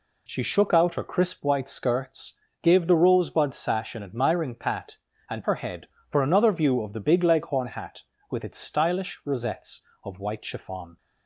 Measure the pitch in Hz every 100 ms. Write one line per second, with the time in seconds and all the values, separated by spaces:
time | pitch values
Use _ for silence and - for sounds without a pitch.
0 | _ _ - - 120 - 202 170 170 135
1 | - - 180 - 143 143 135 - 131 123
2 | 135 - - _ _ _ 165 180 165 165
3 | 180 185 156 160 147 - - 113 113 113
4 | 98 110 139 175 143 117 131 104 - -
5 | _ _ - 110 147 180 113 90 - _
6 | _ 143 135 180 226 165 147 123 104 107
7 | 101 175 170 165 - 135 123 - 87 -
8 | _ _ _ 120 107 - - 147 165 185
9 | 185 - - 131 113 95 - - _ _
10 | 101 92 101 107 - 104 - 92 87 85
11 | _ _